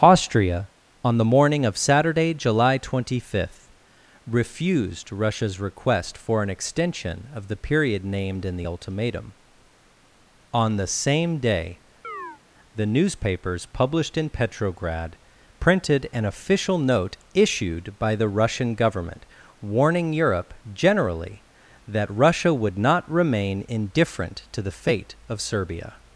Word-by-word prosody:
Austria, 100 - +6 0.4
on 120 -1 +3
the 110 0 +3
morning 145 +2 +6
of 105 -7 0
Saturday, 160 +3 +4
July 125 -2 +3
twenty 125 -2 -3
fifth, - - -5 0.6
refused 115 - -2
Russia's 105 -1 -2
request 100 -2 -2
for 110 -1 -1
an 100 - -2
extension 105 - -4
of 100 -3 -12
the 105 - -4
period 130 -5 0
named 95 -1 -5
in 95 -2 -5
the 85 0 -6
ultimatum. 95 +7 -6 1.2
On 110 -2 +2
the 95 -2 -2
same 155 - +1
day, 95 -8 -1 1.0
the 110 - -1
newspapers 105 - -1
published 150 +4 -1
in 155 -1 -1
Petrograd 85 - -4 0.4
printed 170 -6 +3
an 115 -3 -2
official 190 - 0
note 125 - +1 0.2
issued 105 - +1
by 110 -1 +1
the 110 0 +1
Russian 115 +3 0
Government 105 -6 -1 0.4
warning 155 +10 +2
Europe 155 - +1 0.2
generally 105 - +1 0.4
that 105 -1 -2
Russia 165 +7 +5
would 105 - -1
not 155 +10 +3
remain 105 - +1
indifferent 115 - -1
to - - -5
the - - -6
fate - - -2
of 115 -2 -6
Serbia. 95 -6 -4
115 Hz, 125 wpm, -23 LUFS, 100-150 Hz, 1.2 s, Austria